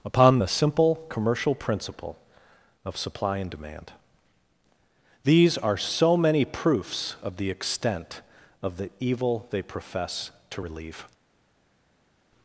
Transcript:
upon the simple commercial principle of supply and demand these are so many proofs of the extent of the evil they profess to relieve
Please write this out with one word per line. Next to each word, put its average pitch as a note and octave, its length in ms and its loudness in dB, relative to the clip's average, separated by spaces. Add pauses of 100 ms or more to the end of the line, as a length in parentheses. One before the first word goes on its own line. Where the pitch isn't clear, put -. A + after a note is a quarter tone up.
upon B2+ 360 8
the G2 100 2
simple D#3+ 640 2
commercial A#2 460 0
principle - 640 -6 (680)
of F#2+ 120 -8
supply G2 420 -4
and F#2 120 -6
demand D#2 420 -14 (1300)
these E3 340 6
are G#2 180 0
so E3+ 400 2
many D#3 260 4
proofs - 800 -2
of F#2 140 -8
the G2 140 -4
extent - 720 -6 (400)
of F2+ 160 -6
the F#2+ 100 -6 (100)
evil B2 520 -2
they G2+ 100 -2
profess - 680 -8 (180)
to - 140 -10
relieve D#2+ 500 -12 (1400)